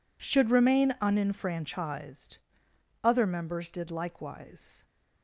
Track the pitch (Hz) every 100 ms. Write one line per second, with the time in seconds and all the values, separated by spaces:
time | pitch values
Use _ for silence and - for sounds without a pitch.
0 | _ _ - 269 226 247 247 269 269 -
1 | 202 208 202 196 190 165 156 - 156 143
2 | - - - - _ _ _ _ _ _
3 | 226 240 202 175 165 170 170 180 165 165
4 | 175 - 147 139 135 170 - - _ _
5 | _ _